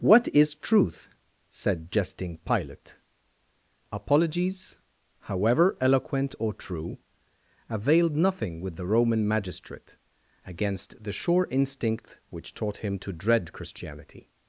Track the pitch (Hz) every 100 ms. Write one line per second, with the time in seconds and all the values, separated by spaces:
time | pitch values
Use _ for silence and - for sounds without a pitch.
0 | 123 233 - 147 147 - - 220 95 -
1 | - _ _ _ _ - 113 87 80 107
2 | 92 - 90 82 - 113 73 67 - -
3 | _ _ _ _ _ _ _ _ _ 107
4 | - 147 165 165 180 190 - - _ _
5 | _ _ - 95 107 127 175 - 131 135
6 | - 135 135 - 110 - - 85 82 113
7 | _ _ _ _ _ _ _ 113 110 165
8 | 170 147 185 185 95 82 92 82 90 113
9 | 117 113 104 110 92 - - 71 - -
10 | _ _ _ _ - 90 101 98 - -
11 | 107 - - 175 180 135 135 - 113 110
12 | - - _ 85 - - 107 - 101 98
13 | - 85 101 117 85 - 87 - 80 73
14 | 73 - - _